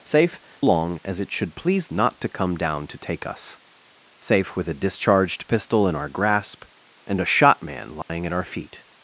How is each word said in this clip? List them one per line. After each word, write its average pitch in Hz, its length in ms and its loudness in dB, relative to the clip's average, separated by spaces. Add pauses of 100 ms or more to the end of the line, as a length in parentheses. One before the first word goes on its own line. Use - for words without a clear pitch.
Safe 160 380 2 (200)
long 85 440 2
as 95 140 -4
it 98 120 -6
should 90 240 -4
please 185 360 0
not 104 300 0
to 110 80 -2
come 90 280 -2
down 78 300 -2
to - 120 -16
take - 300 -8
us, - 300 -10 (640)
safe 98 340 2
with 87 140 -2
a 80 40 -4
discharged 95 760 2
pistol 107 420 2
in 82 60 0
our 71 140 -6
grasp, 104 560 -2 (420)
and 98 120 -2
a 90 60 0
shot - 360 4
man 69 340 -12
lying 82 300 -6
at 82 80 -4
our 90 120 -2
feet. - 400 -12 (180)